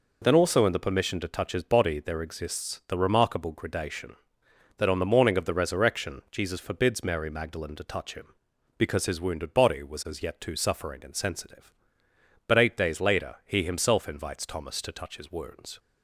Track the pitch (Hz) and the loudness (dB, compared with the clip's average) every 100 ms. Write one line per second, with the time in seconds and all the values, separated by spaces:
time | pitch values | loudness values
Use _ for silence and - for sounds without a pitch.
0 | _ _ 123 156 175 139 104 90 104 95 | _ _ 4 6 6 6 4 2 0 0
1 | - 90 85 - 92 92 - 120 90 73 | 0 -4 -6 -4 -4 -4 2 4 4 -2
2 | 82 82 82 - 85 - - - - 90 | -4 -6 -6 -8 -8 -6 -8 -12 -6 0
3 | 92 110 117 87 82 78 82 82 76 - | 4 4 4 2 -6 -8 -8 -6 -8 -10
4 | 57 - _ _ _ _ _ _ 101 92 | -14 -20 _ _ _ _ _ _ 2 2
5 | 92 120 120 92 87 87 87 92 113 - | 6 6 6 4 0 -2 0 2 0 0
6 | - 69 _ - 95 90 - 95 127 113 | -10 -12 _ -6 -4 -6 -8 0 0 0
7 | 92 82 78 78 78 80 76 76 - 92 | -4 -4 -4 -8 -10 -8 -10 -10 -10 -10
8 | - - - _ _ _ _ _ 110 101 | -10 -16 -18 _ _ _ _ _ 0 0
9 | - 85 90 80 80 - 127 69 71 76 | -2 -2 -4 -4 -2 4 4 2 -8 -10
10 | - 76 82 - - 78 - - 80 67 | -10 -6 -8 -6 -10 -2 -2 -2 -8 -12
11 | 69 - 101 80 - - _ _ _ _ | -10 -6 -4 -6 -12 -20 _ _ _ _
12 | _ _ _ _ - 113 120 - 87 78 | _ _ _ _ 4 6 6 4 0 2
13 | 95 95 69 - _ 101 82 90 - 107 | 2 2 0 -16 _ 0 0 0 2 2
14 | - 69 73 67 - 80 71 - - - | 0 -10 -10 -10 -10 -10 -8 -10 -10 -12
15 | - - 78 85 71 - - - _ _ | -12 -14 -10 -10 -10 -14 -18 -18 _ _